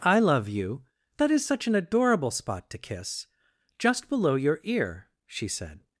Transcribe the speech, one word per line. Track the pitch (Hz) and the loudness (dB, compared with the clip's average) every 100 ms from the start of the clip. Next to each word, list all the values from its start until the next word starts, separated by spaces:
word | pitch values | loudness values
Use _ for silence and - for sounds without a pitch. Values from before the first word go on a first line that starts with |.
"I | 180 208 | 4 4
love | 208 135 104 | 6 4 0
you! | 104 95 127 _ _ _ - | -4 -4 -6 _ _ _ -2
That | 294 | 2
is | 302 | 2
such | - 269 233 | 0 -2 0
an | |
adorable | 208 170 226 254 214 131 | 0 2 2 4 2 0
spot | - - 92 - | -4 -6 -8 -8
to | - | -14
kiss, | - 92 92 - - _ _ _ _ _ | -8 -8 -8 -12 -14 _ _ _ _ _
just | 233 247 - | 0 0 -4
below | 277 170 | 0 2
your | 135 139 156 | 2 0 0
ear," | 202 240 101 87 _ _ _ | -2 -2 -2 -6 _ _ _
she | - 98 | -10 -8
said. | - 82 73 _ _ | -8 -10 -14 _ _